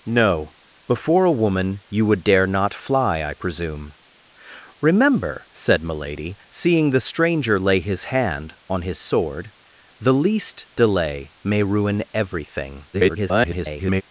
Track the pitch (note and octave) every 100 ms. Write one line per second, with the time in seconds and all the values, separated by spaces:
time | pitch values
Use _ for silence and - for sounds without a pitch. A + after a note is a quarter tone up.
0 | - A#2 A2 E2 D2+ - - - - A#2+
1 | - F3 F#3 C3 G#2+ F#2 F#2 G2 - G#2
2 | G#2+ G2+ G#2 F#2+ F#2+ G2 G2+ - - C3+
3 | A#2+ E2 D2+ D2 F#2 E2 E2+ D2+ D2 -
4 | - - - - - - - - D3+ F#3+
5 | C#4 A3 E2+ C2+ - - - F2 E2 D2+
6 | D2 D2 D#2+ G2 - - E3+ E3+ D3+ C3
7 | - - E3 E3 A2+ G2 F#2+ F#2+ E2+ F#2+
8 | - C3 A2+ C#2+ D#2 - - F#2+ F2+ E2+
9 | - B2 D#2+ C#2 G#2 - - - - -
10 | A2+ C3 F3 G#3+ - - - - A2+ F#2+
11 | D#2+ C#2+ C#2 - G2+ G#2 G2+ G#2 G#2 G#2
12 | - A2 G2+ E2+ D2 - C#2 C#2 C#2+ F#3+
13 | F#2 E2+ G2 G2+ B2 F2 D#2 D2 F#2 F#2+
14 | -